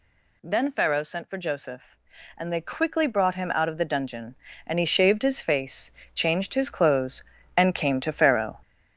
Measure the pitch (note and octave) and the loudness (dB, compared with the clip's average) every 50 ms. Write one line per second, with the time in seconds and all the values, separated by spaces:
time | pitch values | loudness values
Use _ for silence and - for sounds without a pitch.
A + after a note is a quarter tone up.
0 | _ _ _ _ _ _ _ _ - D#3+ F#3+ A3+ C4 C#4+ C4+ - F#3 D#3+ D3 D3 | _ _ _ _ _ _ _ _ -6 -2 0 0 0 0 0 0 0 2 2 0
1 | D3+ - - F3 E3 _ - F#3+ F3 D#3+ C#3+ C3+ - C3+ B2 B2+ - - _ _ | -2 -4 -8 -10 -8 _ -10 -6 -4 -4 -4 -4 -6 -12 -12 -12 -16 -20 _ _
2 | _ _ - - - - - - E3 F3 E3+ E3+ E3 - - - E4 D#4+ - D#4+ | _ _ -20 -20 -20 -20 -12 -8 -6 -4 -4 -4 -4 -8 -2 -2 -2 0 2 0
3 | D#4 C4+ G#3 G3+ F#3+ F#3 F3+ F#3 F#3 F3+ - D#3 D#3+ D#3+ D#3+ D#3 E3+ D3+ D3+ C#3+ | 0 0 2 2 2 2 0 -2 -4 -2 0 0 0 -2 0 -4 -2 -2 0 -4
4 | C#3 C3 - A#2 A#2 A2+ C3 - - - - - - - - F3 F3 D#3 - - | -2 -4 -8 -10 -12 -12 -16 -18 -20 -20 -20 -18 -8 -4 -2 0 0 2 4 4
5 | F#3 F#3+ G#3+ G#3+ - C4+ C4 - - - D3+ C3+ C3+ C3+ - - - - _ - | 4 4 4 2 0 0 0 0 0 0 0 0 0 -4 -4 -4 -6 -6 _ -18
6 | - - _ - - E3 E3 F3+ G3 - - C4+ C4+ - - - F3+ D#3 C#3 C3+ | -20 -10 _ -2 0 0 0 0 -2 -2 -2 -2 -2 -2 0 4 4 4 4 4
7 | C3 C3 - - - - - - _ _ - - F#3 F#3 - - D#3 C#3+ C3+ C3 | 0 -2 -4 -4 -6 -8 -20 -20 _ _ 2 4 4 4 2 0 0 0 0 0
8 | - D#3+ D3+ - D#3+ C#3+ B2+ A2 A2 A2 - - - _ _ _ _ _ _ | -2 -4 2 4 4 4 4 4 0 -4 -8 -14 -20 _ _ _ _ _ _